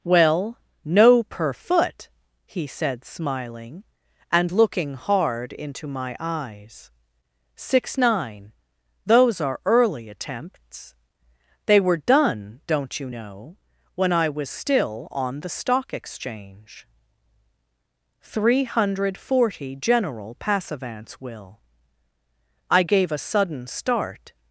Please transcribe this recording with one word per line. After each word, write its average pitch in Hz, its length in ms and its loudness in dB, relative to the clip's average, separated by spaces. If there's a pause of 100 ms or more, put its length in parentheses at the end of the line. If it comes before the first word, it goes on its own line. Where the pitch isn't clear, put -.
Well, 175 540 4 (260)
no 226 400 8
per 151 300 -2
foot - 560 -2 (360)
he 160 220 -6
said, 131 380 -6
smiling, 127 800 -8 (480)
and 175 200 2
looking 175 460 0
hard 131 580 -2
into 147 340 -10
my 131 320 -6
eyes;" 120 720 -8 (680)
six - 420 -2
nine 135 560 -2 (520)
those 233 360 4
are 135 240 -2
early 196 420 2
attempts. - 880 -12 (680)
They 208 140 6
were 180 180 2
done, 143 720 2
don't 143 320 -2
you 135 100 -6
know, 113 500 -12 (380)
when 180 180 0
I 165 160 2
was 143 200 -6
still 147 600 -2
on 131 280 -4
the 170 100 -8
Stock - 440 -2
Exchange." 107 960 -12 (1300)
Three 240 440 0
hundred 196 520 -2
forty 214 580 0
GENERAL 135 600 -2
PASSAVANT'S 131 840 -6
WILL. 107 380 -12 (1120)
I 185 140 4
gave 185 280 2
a 151 60 -2
sudden 170 480 -2
start. 131 680 -6 (180)